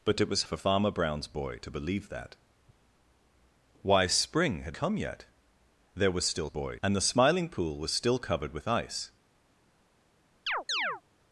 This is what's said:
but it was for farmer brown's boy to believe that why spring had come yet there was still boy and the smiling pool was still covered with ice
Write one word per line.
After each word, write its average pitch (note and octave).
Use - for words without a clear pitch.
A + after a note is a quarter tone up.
but G#2+
it G2+
was G2+
for -
farmer G2
brown's D#2
boy C2
to -
believe D2
that -
why F#2+
spring C3
had D2
come F#3
yet C2+
there F#2+
was F2
still D#2
boy C2+
and G2
the F#2+
smiling D#3
pool D#2
was D2+
still B2
covered D2+
with D#2
ice -